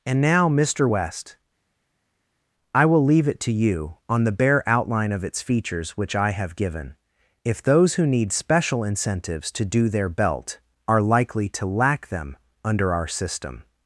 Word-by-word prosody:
"And 130 +1 0
now, 170 +4 +5
Mister 145 -2 +2
West, 105 -5 -4 1.4
I 145 - +6
will 160 -2 +5
leave 150 +2 +4
it 145 - -2
to 120 - -2
you, 95 -8 -2
on 115 0 +1
the 110 -4 0
bare 140 +2 +3
outline 115 -2 +1
of 100 -2 -4
its - - -5
features 90 -9 -3
which 100 +2 -5
I 100 +1 +1
have 95 -4 -6
given, 80 - -6 0.5
if 115 -3 -2
those 160 +5 +5
who 175 - +2
need 120 -8 0
special 155 -4 +1
incentives 95 -5 -4
to 110 - -3
do 115 +4 +1
their 105 -3 -1
belt 85 -7 -3 0.3
are 110 -1 +4
likely 110 -1 +1
to 100 - -5
lack 130 +9 +1
them 75 -8 -9 0.3
under 100 -5 0
our 85 -2 -3
system. - - -6
110 Hz, 170 wpm, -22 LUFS, 95-135 Hz, 1.4 s, I